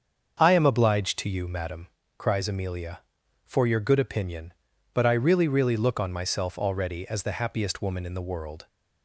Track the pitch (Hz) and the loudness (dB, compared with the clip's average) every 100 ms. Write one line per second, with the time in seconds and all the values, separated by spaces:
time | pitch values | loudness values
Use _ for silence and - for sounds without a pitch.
0 | _ _ _ - 165 180 151 120 113 104 | _ _ _ 4 6 8 6 6 4 4
1 | 98 - 104 92 90 87 82 80 87 _ | -2 -4 -4 -4 -4 -6 -6 -8 -14 _
2 | _ _ 120 98 95 95 92 90 85 87 | _ _ 0 0 -2 -4 -4 -6 -10 -12
3 | _ _ _ _ _ - 123 113 104 139 | _ _ _ _ _ 0 2 2 2 2
4 | 127 110 92 82 85 _ _ _ _ - | 2 -2 -4 -6 -12 _ _ _ _ 0
5 | 120 120 139 185 165 135 127 113 120 - | 2 4 2 2 2 2 2 2 0 0
6 | 95 90 92 - 92 - 101 95 90 85 | -4 -4 -4 -4 -4 -2 -4 -2 -4 -4
7 | 92 107 - 92 117 117 101 - 101 92 | -6 -6 -6 -4 -4 -2 -4 -4 -4 -4
8 | 87 90 90 87 78 78 - _ _ _ | -6 -8 -6 -6 -8 -12 -18 _ _ _